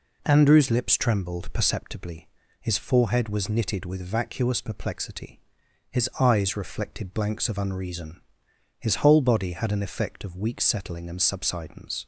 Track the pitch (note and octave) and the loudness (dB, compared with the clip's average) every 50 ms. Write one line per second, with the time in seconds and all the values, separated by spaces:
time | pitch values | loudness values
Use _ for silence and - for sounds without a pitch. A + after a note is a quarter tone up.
0 | _ _ _ _ - - D3 D3 D3 C#3 D3+ D#3 C#3 - A2+ A#2+ - - - - | _ _ _ _ 0 4 6 6 8 8 8 6 6 4 0 0 2 0 0 0
1 | - A#2+ A2 G2+ F2+ F2 F2+ F2+ - - - - - - - G2+ - - - F#2 | 2 2 2 2 0 -2 -6 -4 -4 -2 0 0 0 0 0 -2 -6 -8 -12 -8
2 | - F2 E2 D#2 - _ _ _ _ _ _ _ _ A#2 G#2 - - - C3 B2 | -8 -8 -10 -10 -14 _ _ _ _ _ _ _ _ -2 -2 -2 0 2 4 4
3 | A#2+ G2 A#2+ B2 A2+ G#2 G2+ G#2 F#2+ - G#2+ A2+ A2 - A2 F#2 E2 E2+ F#2 F#2+ | 4 4 2 0 0 0 -2 -2 -2 0 0 0 0 0 -4 -4 -4 -6 -6 -6
4 | F2+ F#2 G#2+ A2+ A#2+ - - - B2 B2 B2 - - - G2+ - - G#2 F#2 - | -6 -2 -2 -2 -2 -4 -2 -2 0 0 0 -2 -4 -6 -6 -4 -4 -4 -4 -4
5 | - - - - F#2+ F#2+ - - _ _ _ _ _ _ _ _ _ _ - B2+ | -10 -10 -8 -12 -12 -12 -14 -20 _ _ _ _ _ _ _ _ _ _ -2 -2
6 | A2+ - - - C3+ B2+ A2+ G#2 G2 F#2+ - G#2 F#2+ - - - G#2+ - - - | -2 -2 0 2 4 4 4 4 2 0 -2 -4 -6 -6 -6 -6 -6 -6 -6 -8
7 | G#2 F2 - G#2+ G#2 G#2 A2 - - - G2+ G2+ G2+ G2 F#2+ F#2 F#2+ F2+ F2 F2 | -8 -4 -2 -2 -2 -2 -2 -4 -4 -4 -2 -2 -2 -2 -2 -4 -6 -6 -6 -8
8 | E2 D#2 E2 - _ _ _ _ _ _ _ _ _ _ _ _ - A2+ - - | -10 -10 -12 -16 _ _ _ _ _ _ _ _ _ _ _ _ -2 -2 -2 4
9 | - D3 D3+ D#3 C3 B2 A#2 G2+ F#2+ F2+ F2 - A#2 G2+ G#2 G2+ G2+ - - - | 6 6 6 8 6 4 2 2 0 -4 -4 -2 -2 0 0 -2 -2 -4 -2 -4
10 | G#2+ - - - - F#2 F2 F#2 G2+ A#2 B2 - - - - G2 - - F2 E2+ | -4 -4 -4 -10 -10 -10 -6 -4 -4 -4 -2 -2 -2 -2 -2 -2 -4 -6 -8 -8
11 | E2+ E2+ E2+ F2+ - - G2 F#2 - - - E2+ D#2+ D#2 - - E2+ - - - | -6 -8 -4 -2 -2 -2 -2 -2 -4 -4 -4 -4 -8 -8 -12 -16 -12 -10 -10 -10
12 | - | -8